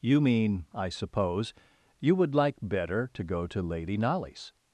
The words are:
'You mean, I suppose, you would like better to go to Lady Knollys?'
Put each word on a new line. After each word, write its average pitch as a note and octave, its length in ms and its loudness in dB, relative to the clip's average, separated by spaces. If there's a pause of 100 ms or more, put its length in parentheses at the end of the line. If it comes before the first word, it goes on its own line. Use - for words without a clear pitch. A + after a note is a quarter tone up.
'You C3+ 180 4
mean, A2 540 2
I F#2+ 160 -4
suppose, F#2+ 640 -2 (460)
you D#3+ 160 4
would F3 180 2
like C#3+ 280 2
better G2 520 -2
to G#2+ 100 -6
go F2 240 -2
to F#2+ 160 -4
Lady E2+ 360 -4
Knollys?' A2+ 560 -4 (200)